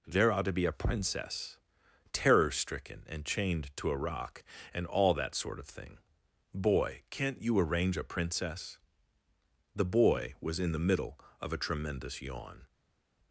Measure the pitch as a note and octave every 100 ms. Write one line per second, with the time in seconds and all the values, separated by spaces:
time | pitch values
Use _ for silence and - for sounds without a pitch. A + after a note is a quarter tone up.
0 | - F2 A2+ G2 F#2+ F#2 F2 - - A#2
1 | F#2 - - - - - _ _ _ _
2 | _ - C#3 A2 D2+ - - C#2 - G1+
3 | G#1+ D#2 D2 - F#2+ E2 C#2 - E2 C#2
4 | E2 D#2 A#1+ - - - - - F2 -
5 | G2 D#2 C2 - - G#1 - - - G1+
6 | _ _ _ _ _ G2 G2+ F#2 A#1 -
7 | _ - C#3 G2+ A2+ G#2+ D#2+ E2+ F#2 F2+
8 | - - E2+ - E2+ D#2+ - - _ _
9 | _ _ _ _ _ _ _ G2+ F2+ A2+
10 | A2 C2+ A#1+ - D#2 E2 F2+ D#2 F2 F2+
11 | A#1 - - _ D2+ D#2 - D2+ D2+ C2+
12 | C2 - C2 B1 G#1 G1+ G1+ _ _ _
13 | _ _ _